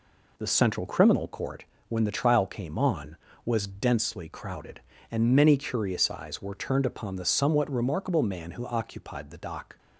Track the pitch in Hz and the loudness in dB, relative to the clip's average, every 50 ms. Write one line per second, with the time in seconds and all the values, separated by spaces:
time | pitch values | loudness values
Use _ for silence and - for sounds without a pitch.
0 | _ _ _ _ _ _ _ _ 110 101 - - 123 113 - - 90 - - - | _ _ _ _ _ _ _ _ -4 -2 2 4 4 4 4 0 -6 -2 4 6
1 | 196 233 170 92 80 - - - 90 - - - - _ _ _ _ _ 117 113 | 6 6 6 4 0 -4 -4 -6 -6 -6 -6 -10 -14 _ _ _ _ _ 0 0
2 | 110 104 104 - - 120 120 110 98 95 - - 92 78 92 104 139 135 101 78 | 0 0 0 2 4 6 6 6 4 0 -4 -8 -8 -6 -2 0 2 2 0 -2
3 | 73 78 80 - _ - - - _ 120 117 110 98 98 98 98 - 123 123 110 | -6 -12 -14 -18 _ -20 -20 -8 _ 0 0 0 0 -2 -8 -2 2 2 2 2
4 | - - - 104 85 82 - - - 101 92 80 76 - - - _ _ - - | 0 -4 -6 -8 -10 -10 -12 -10 -8 -8 -8 -8 -10 -12 -16 -18 _ _ -20 -20
5 | - _ 117 113 113 120 127 139 151 156 147 139 - - - 117 104 95 90 85 | -14 _ -2 0 2 4 6 6 8 6 6 4 0 -4 -2 -2 -2 -2 0 -2
6 | - - - 82 80 78 76 - - 98 98 _ - - 131 139 135 120 - - | -2 -2 -4 -8 -10 -10 -10 -10 -8 -10 -8 _ -4 0 0 2 2 0 -2 -4
7 | 113 101 95 92 90 - - - 139 151 160 147 147 143 139 120 120 127 147 190 | -6 -4 -4 -4 -4 -2 0 0 2 2 2 2 0 0 -2 -2 0 0 -2 -2
8 | - - 170 160 131 104 95 87 82 85 82 113 120 110 120 117 110 - - - | -2 0 2 2 2 2 -2 -4 -6 -8 -8 -8 -6 -2 -2 -2 -4 -4 -10 -14
9 | _ - - 73 73 73 76 78 - 87 85 76 - _ - _ _ _ _ | _ -10 -10 -10 -10 -10 -12 -10 -8 -8 -8 -8 -10 _ -20 _ _ _ _